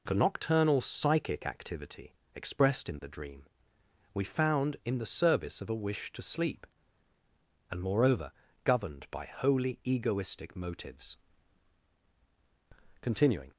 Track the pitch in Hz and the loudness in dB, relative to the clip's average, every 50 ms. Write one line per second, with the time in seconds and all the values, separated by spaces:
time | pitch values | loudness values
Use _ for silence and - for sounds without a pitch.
0 | _ - 95 98 139 190 - - - - 160 160 156 156 147 131 - - - - | _ 0 2 4 4 2 2 -2 0 2 4 4 6 6 4 2 2 -2 -2 2
1 | - 147 156 156 - - 76 - - - - - - - 85 76 73 - - - | 2 4 4 2 2 -2 -6 -4 -4 -8 -8 -8 -8 -8 -8 -8 -8 -12 -12 -16
2 | - - _ _ _ _ _ - - - - - 139 135 131 - - - 80 71 | -16 -18 _ _ _ _ _ -8 -8 -8 2 4 4 4 4 0 -6 -6 -8 -8
3 | - 71 - - 76 71 69 67 - _ _ _ _ _ _ _ _ _ _ _ | -10 -10 -10 -10 -10 -10 -10 -14 -20 _ _ _ _ _ _ _ _ _ _ _
4 | _ _ _ 101 98 - - - 156 156 156 143 139 151 143 - _ 120 131 123 | _ _ _ -2 -2 -2 0 2 2 4 4 2 2 0 -2 -4 _ -4 -2 -2
5 | 113 - - - 170 170 156 117 - 73 - - 101 95 113 110 104 101 104 - | -2 -4 0 2 4 4 4 2 0 -6 -8 -8 -4 -4 -4 -2 -2 -4 -4 -4
6 | - - - - - - - - 170 170 - - - _ _ _ _ _ _ _ | -8 -10 -10 -8 -6 -4 -2 -2 -2 -2 -2 -6 -14 _ _ _ _ _ _ _
7 | _ _ _ _ _ _ _ _ _ _ _ _ _ _ 87 90 90 95 98 107 | _ _ _ _ _ _ _ _ _ _ _ _ _ _ -8 -6 -4 0 2 4
8 | 123 135 131 92 76 67 _ _ _ _ _ _ _ - 127 120 101 82 73 69 | 4 4 4 2 -2 -10 _ _ _ _ _ _ _ 2 2 2 0 -6 -10 -12
9 | - - - 73 71 - - - - 139 139 131 127 131 123 _ _ 127 131 120 | -12 -10 -10 -10 -10 -10 -8 0 2 2 2 2 0 -2 -4 _ _ 0 0 2
10 | 113 117 104 98 92 - - - 80 - - 90 87 87 85 - - 78 - - | 2 0 0 0 -2 -4 -6 -8 -10 -12 -8 -6 -6 -6 -6 -6 -10 -12 -12 -12
11 | - - - _ _ _ _ _ _ _ _ _ _ _ _ _ _ _ _ _ | -12 -14 -14 _ _ _ _ _ _ _ _ _ _ _ _ _ _ _ _ _
12 | _ _ _ _ _ _ _ _ _ _ _ _ _ _ - _ - - - - | _ _ _ _ _ _ _ _ _ _ _ _ _ _ -20 _ -20 -20 -20 -6
13 | - 120 110 - 147 143 104 73 65 69 _ | -2 -2 4 4 6 4 4 2 -2 -10 _